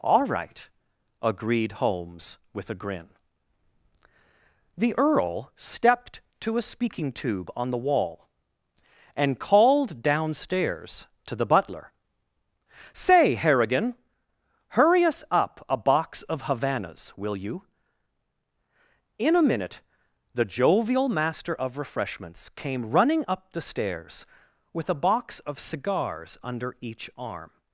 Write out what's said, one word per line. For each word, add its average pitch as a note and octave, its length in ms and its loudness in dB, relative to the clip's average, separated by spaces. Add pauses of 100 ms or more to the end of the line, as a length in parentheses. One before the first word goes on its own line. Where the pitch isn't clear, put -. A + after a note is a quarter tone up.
"All G#3+ 220 4
right," A2 420 -6 (540)
agreed A2+ 520 0
Holmes F2 640 -4 (160)
with G2+ 160 -10
a G#2+ 60 -6
grin. F#2+ 340 -10 (1700)
The A3+ 200 0
Earl A#2+ 600 2
stepped - 640 0 (180)
to A3+ 160 -4
a A#3 60 0
speaking E3 500 -4
tube G2 420 -4
on B2 160 -4
the A#2+ 140 -2
wall G#2+ 460 0 (840)
and C#3 280 0
called A3+ 600 4
downstairs D3+ 1040 -2 (180)
to A#2+ 100 -8
the A2+ 100 0
butler: G2+ 460 2 (1000)
"Say, D#4 420 6
Harrigan, C3 600 2 (720)
hurry E4+ 360 6
us D#4+ 260 0
up D3+ 380 0
a C3 80 2
box C#3 480 0
of D3+ 200 -6
Havanas, A#2+ 720 -4
will G2+ 180 -4
you?" G#2 300 -8 (1500)
In D#4 180 2
a E4+ 80 6
minute A2+ 380 0 (520)
the A#2+ 120 2
jovial G#3+ 640 2
master D#3+ 440 -2
of B2+ 240 -6
refreshments G2 680 -8
came B2 440 -6
running C#4 360 4
up - 240 -6
the E3+ 100 -6
stairs E2+ 640 -6 (460)
with - 180 -6
a D3 120 -2
box G#3+ 380 -2
of D3 200 -10
cigars C3+ 840 -6
under B2 380 -8
each A2+ 380 -10
arm. F#2 340 -12 (220)